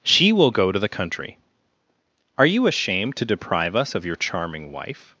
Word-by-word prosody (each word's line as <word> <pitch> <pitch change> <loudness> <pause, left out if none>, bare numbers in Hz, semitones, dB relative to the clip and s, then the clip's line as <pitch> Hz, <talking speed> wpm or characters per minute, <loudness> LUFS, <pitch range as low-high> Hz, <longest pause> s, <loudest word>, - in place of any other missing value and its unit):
"She 190 +6 +6
will 190 - +5
go 95 -4 +1
to 100 - -2
the 105 +1 -2
country." 90 -3 -7 1.0
"Are 135 - +7
you 220 - +3
ashamed 100 - -1
to 120 - -3
deprive 105 -3 -2
us - - -1
of - - -5
your - - -5
charming 80 -3 -6
wife?" - - -12
105 Hz, 185 wpm, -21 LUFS, 90-145 Hz, 1.0 s, Are